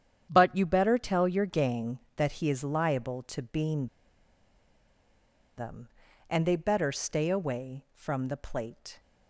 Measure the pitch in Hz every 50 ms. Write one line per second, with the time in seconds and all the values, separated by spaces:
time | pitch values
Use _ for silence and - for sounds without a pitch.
0 | _ _ _ _ _ - 151 180 180 - - 190 196 160 190 185 196 214 240 247
1 | - - 196 175 180 180 175 196 208 185 - 160 143 127 120 117 113 117 123 131
2 | - _ _ - 151 143 - - 170 147 139 127 143 139 147 156 165 160 143 127
3 | 117 131 123 127 127 - - - 123 - - 156 156 156 156 147 135 113 _ _
4 | _ _ _ _ _ _ _ _ _ _ _ _ _ _ _ _ _ _ _ _
5 | _ _ _ _ _ _ _ _ _ _ _ - 120 117 - 107 120 - _ -
6 | - - - _ _ - - 160 165 175 175 165 - 208 208 202 170 139 139 -
7 | - - - 156 151 165 185 202 175 143 123 123 131 131 131 135 - _ _ -
8 | - - 147 131 131 131 139 - - - - 131 113 117 - _ _ - - -
9 | _ _ _ _ _